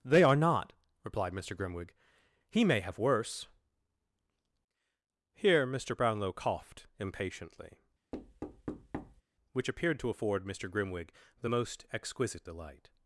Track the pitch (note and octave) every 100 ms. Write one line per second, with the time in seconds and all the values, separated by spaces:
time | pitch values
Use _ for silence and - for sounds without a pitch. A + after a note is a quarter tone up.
0 | B2+ D#3+ D#3 C#3+ E3 B2 - _ _ _
1 | - A2 F2+ F#2+ - F#2 F#2+ F2 F2 _
2 | _ _ _ _ _ G#3+ G#3+ A2+ F2+ F#2
3 | B2 A#2+ - - - _ _ _ _ _
4 | _ _ _ _ _ _ _ _ _ _
5 | _ _ _ _ G3+ E3 B2+ C3 - -
6 | A#2+ G#2+ G2 - - F2+ - - - _
7 | G2 - F#2+ - E2+ - E2 - _ _
8 | _ - - _ - - - - - -
9 | - - _ _ _ B2+ C3 - E3+ D3
10 | A#2+ G2+ G#2+ G2 F#2+ F#2+ G2 G2+ F#2+ F2+
11 | E2 - - _ A2+ A#2+ A#2 - - A2+
12 | - - A#2+ F2 - E2 D#2 C#2 - _